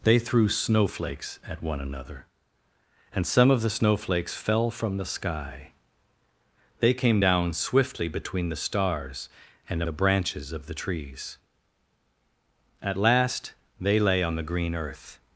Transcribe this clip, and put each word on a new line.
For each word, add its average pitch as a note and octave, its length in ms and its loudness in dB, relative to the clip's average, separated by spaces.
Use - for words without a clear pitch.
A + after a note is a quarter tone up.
They A2+ 140 6
threw A#2 320 2
snowflakes F#2 960 -2
at E2 140 -8
one D#2 180 -4
another, C2+ 460 -10
and F#2 140 0
some B2+ 240 6
of B2 100 2
the A2 80 0
snowflakes G2 640 0
fell A2+ 360 0
from G2 260 -4
the G2 80 -4
sky. C#2 680 -8
They B2 160 4
came A2+ 260 2
down F2+ 340 4
swiftly - 540 0
between F2 420 -4
the D#2+ 80 -4
stars D#2+ 720 -4
and E2 140 -2
the D#2+ 80 -2
branches D#2+ 600 0
of D2 140 -8
the D#2+ 80 -6
trees. D2 640 -6
At G2 160 -2
last B2 560 2
they G2+ 180 4
lay F#2+ 240 4
on E2 140 0
the E2 60 -4
green E2+ 320 -2
earth. D2+ 440 -8